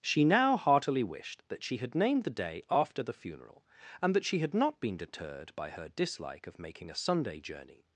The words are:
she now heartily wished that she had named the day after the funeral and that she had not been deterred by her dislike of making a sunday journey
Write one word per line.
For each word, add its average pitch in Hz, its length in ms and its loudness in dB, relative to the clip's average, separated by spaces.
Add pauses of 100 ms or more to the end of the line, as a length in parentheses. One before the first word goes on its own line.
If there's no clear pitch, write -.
she - 240 4
now 247 320 6
heartily 139 460 4
wished - 460 -8
that - 140 -8
she 127 140 -2
had 120 160 -6
named 233 300 4
the 175 60 0
day 87 400 -4
after - 340 2
the 123 100 -4
funeral 64 500 -12 (380)
and 185 140 2
that 202 100 2
she 190 140 0
had 156 140 0
not 285 260 2
been 98 180 -2
deterred 78 580 -10
by 76 140 -6
her 80 200 -12
dislike 73 580 -6
of 85 120 -14
making 82 300 -12
a 78 60 -12
sunday 143 440 -2
journey 71 460 -14 (100)